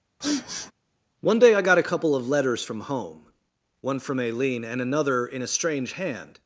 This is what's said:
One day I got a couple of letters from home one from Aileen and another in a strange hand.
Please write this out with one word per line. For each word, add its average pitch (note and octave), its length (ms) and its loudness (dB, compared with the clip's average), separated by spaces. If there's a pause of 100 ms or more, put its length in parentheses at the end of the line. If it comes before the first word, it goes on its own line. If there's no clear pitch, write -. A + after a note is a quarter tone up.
(1200)
One G#3 200 2
day A#3 160 10
I G3+ 60 2
got F3+ 160 6
a E3 100 2
couple D#3 260 0
of B2 140 -2
letters C3 340 0
from A2 200 -8
home G#2 400 -8 (600)
one C3+ 180 -4
from C3 200 -4
Aileen A#2+ 460 -2
and A#2+ 160 -6
another B2+ 440 0
in C3 160 -8
a A#2+ 60 -6
strange C#3 460 -2
hand. A2 400 -8 (120)